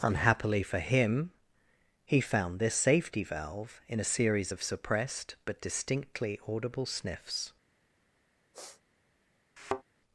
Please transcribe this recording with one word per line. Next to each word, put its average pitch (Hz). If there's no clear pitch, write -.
Unhappily 107
for -
him 123
he 143
found 90
this 113
safety 135
valve 87
in 113
a 101
series 104
of 92
suppressed -
but -
distinctly 117
audible 120
sniffs. -